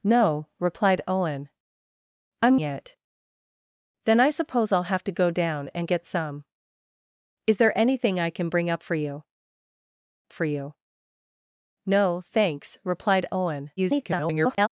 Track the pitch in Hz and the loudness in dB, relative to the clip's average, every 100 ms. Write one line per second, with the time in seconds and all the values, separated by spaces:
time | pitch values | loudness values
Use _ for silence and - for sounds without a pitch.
0 | 202 240 190 151 156 _ 175 - 196 185 | 4 4 4 0 -6 _ -4 0 2 2
1 | - 190 170 143 143 _ _ _ _ _ | 0 -2 -2 -4 -10 _ _ _ _ _
2 | _ _ _ _ 240 262 151 139 - _ | _ _ _ _ 2 2 0 -6 -12 _
3 | _ _ _ _ _ _ _ _ _ _ | _ _ _ _ _ _ _ _ _ _
4 | - 226 269 294 320 247 214 180 175 190 | 2 4 4 0 -2 -2 0 0 0 -4
5 | - 175 175 170 170 151 139 175 170 175 | -4 0 0 0 -2 -4 -8 -8 -2 -4
6 | - 175 156 143 - _ _ _ _ _ | -2 -6 -4 -10 -16 _ _ _ _ _
7 | _ _ _ _ - 214 220 185 226 262 | _ _ _ _ -2 2 2 4 0 2
8 | 214 185 170 - 175 170 170 170 - 165 | 0 0 -2 -2 -2 0 -2 -4 -4 -4
9 | 147 143 _ _ _ _ _ _ _ _ | -4 -8 _ _ _ _ _ _ _ _
10 | _ _ _ - 160 143 139 _ _ _ | _ _ _ -6 -4 -4 -8 _ _ _
11 | _ _ _ _ _ _ _ _ - 196 | _ _ _ _ _ _ _ _ 0 2
12 | 196 175 - 220 202 143 - - 185 180 | 2 0 -2 0 0 -2 -12 -10 -6 -2
13 | - 190 - 185 180 143 147 - 185 285 | 2 0 0 -2 -2 -4 -8 -2 0 0
14 | - 151 156 156 160 - 208 | -2 -4 -2 0 0 2 -2